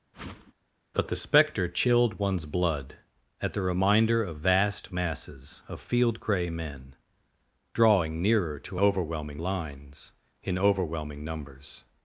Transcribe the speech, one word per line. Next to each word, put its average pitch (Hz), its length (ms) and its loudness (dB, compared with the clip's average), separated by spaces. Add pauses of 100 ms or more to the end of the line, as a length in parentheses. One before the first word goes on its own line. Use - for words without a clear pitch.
(960)
But 98 140 0
the 95 80 -2
specter 147 500 2
chilled 120 520 2
one's 95 260 0
blood 76 500 -2 (460)
at 98 100 -2
the 104 100 -4
reminder 104 640 2
of 85 140 -6
vast 92 580 0
masses 78 720 -6
of 87 140 -8
field 120 400 0
gray 90 300 0
men 71 440 -6 (800)
drawing 90 480 4
nearer 90 380 2
to 87 200 -8
overwhelming 80 640 2
lines 76 760 -6 (320)
in 90 160 -2
overwhelming 80 640 0
numbers. 71 640 -8 (200)